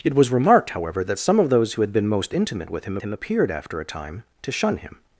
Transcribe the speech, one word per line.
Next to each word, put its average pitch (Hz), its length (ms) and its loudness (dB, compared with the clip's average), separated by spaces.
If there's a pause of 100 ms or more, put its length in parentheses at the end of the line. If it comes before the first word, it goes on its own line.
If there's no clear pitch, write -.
It 143 120 0
was 135 160 6
remarked, 151 400 4
however, 85 320 -4
that 98 160 -2
some 208 200 4
of 156 120 4
those 117 240 4
who 113 60 0
had 101 120 0
been 107 140 2
most 104 260 -2
intimate 143 380 -4
with 82 140 -6
him 98 160 -6
him 104 120 -6
appeared, 185 380 -2
after 80 320 -6
a - 80 -10
time, 80 340 -10 (160)
to - 120 -8
shun - 260 -2
him. - 200 -16 (220)